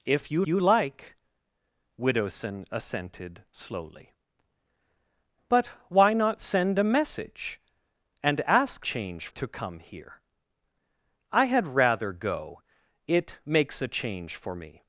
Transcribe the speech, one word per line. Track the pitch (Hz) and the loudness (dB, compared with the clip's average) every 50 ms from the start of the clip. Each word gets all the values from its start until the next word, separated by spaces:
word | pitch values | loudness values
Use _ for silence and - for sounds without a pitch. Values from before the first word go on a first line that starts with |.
| _ | _
"If | - 135 147 - - | 2 0 0 0 -2
you | 143 165 190 | -2 0 0
you | - 165 | 0 0
like," | 196 185 185 214 233 170 139 - - - - - _ _ _ _ _ _ _ _ _ _ _ _ _ _ _ _ | 2 4 4 4 4 2 -2 -8 -14 -20 -20 -20 _ _ _ _ _ _ _ _ _ _ _ _ _ _ _ _
Widdowson | - 120 131 120 117 104 98 - - - 104 98 98 - _ | -2 0 2 2 2 0 0 -4 -6 -6 -6 -6 -8 -10 _
assented | - 113 - - - 104 90 90 - - 92 87 87 - - _ | -8 -8 -6 -6 -8 -6 -8 -8 -12 -12 -12 -12 -12 -16 -20 _
slowly. | _ - - - 110 90 82 78 85 - - _ _ _ _ _ _ _ _ _ _ _ _ _ _ _ _ _ _ _ _ _ _ _ _ _ _ _ _ | _ -16 -12 -8 -8 -8 -8 -10 -16 -20 -20 _ _ _ _ _ _ _ _ _ _ _ _ _ _ _ _ _ _ _ _ _ _ _ _ _ _ _ _
"But | _ 240 247 240 - - - _ | _ 4 4 4 2 -12 -20 _
why | _ 175 190 196 208 220 | _ 6 8 8 8 6
not | 226 214 220 208 - | 4 0 0 0 -4
send | - - - 185 180 196 196 | -4 0 0 2 2 2 2
a | 196 208 | 2 2
message, | 214 226 285 311 - - - 82 - _ - - - - _ _ _ _ _ _ _ _ _ _ _ _ _ | 4 2 2 0 0 -4 -10 -10 -10 _ -12 -12 -12 -12 _ _ _ _ _ _ _ _ _ _ _ _ _
and | - 147 147 147 | 0 0 0 0
ask | - - 180 240 277 - - - | 2 4 4 4 4 2 -6 -8
change | - - - 123 104 92 87 82 - - | -8 -6 -4 -4 -6 -6 -8 -10 -12 -14
to | _ - 131 | _ -8 -8
come | 113 - - 113 92 85 82 | -8 -6 -10 -8 -8 -10 -12
here?" | - - 101 82 - - - _ _ _ _ _ _ _ _ _ _ _ _ _ _ _ _ _ _ _ _ _ _ _ | -16 -14 -16 -16 -14 -16 -20 _ _ _ _ _ _ _ _ _ _ _ _ _ _ _ _ _ _ _ _ _ _ _
"I | - 233 269 | 2 2 4
had | 247 254 254 196 | 4 2 0 0
rather | 147 127 135 127 120 117 104 113 101 | 2 2 4 4 4 4 2 -2 -6
go. | 92 87 - 104 90 78 78 76 73 - _ _ _ _ _ _ _ _ _ | -6 -4 -2 -2 -2 -2 -6 -10 -14 -18 _ _ _ _ _ _ _ _ _
It | - 170 175 170 - - - _ | 0 0 0 0 -2 -18 -16 _
makes | 147 156 156 147 - - - | 0 2 2 2 2 -2 -6
a | 135 120 | -6 -4
change | - - - 117 98 90 85 82 - | -4 -6 -4 -4 -6 -6 -8 -10 -12
for | - - 104 90 | -10 -8 -8 -8
me." | 87 82 76 - - _ | -8 -10 -14 -16 -20 _